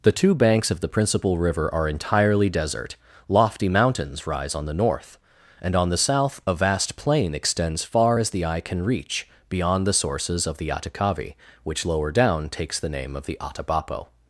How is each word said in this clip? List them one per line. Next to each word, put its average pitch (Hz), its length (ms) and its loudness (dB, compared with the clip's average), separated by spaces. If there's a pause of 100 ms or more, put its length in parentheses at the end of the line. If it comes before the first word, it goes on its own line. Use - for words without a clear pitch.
The 107 80 8
two 190 220 4
banks 113 380 4
of 87 100 -2
the - 60 -2
principal 101 500 0
river 82 340 0
are 80 160 0
entirely 101 640 2
desert; 78 460 -4 (340)
lofty 101 400 4
mountains 95 560 0
rise 71 300 -4
on 73 100 -4
the 76 80 -4
north, 92 460 -2 (420)
and 90 140 -2
on 90 140 4
the 87 100 0
south 139 460 0
a - 80 0
vast 95 420 0
plain 131 380 0
extends 80 500 -2
far 117 360 4
as 113 100 0
the 90 160 -2
eye 80 160 -2
can 87 240 -4
reach - 420 -4 (220)
beyond 92 380 0
the 101 100 2
sources 85 500 -2
of 78 120 -4
the 80 100 -4
Atacavi, 78 640 -4 (300)
which 78 220 -4
lower 78 260 0
down 82 380 2
takes - 280 -6
the 82 120 -6
name 69 260 -8
of 69 80 -8
the - 160 -8
Atabapo. - 680 -4 (220)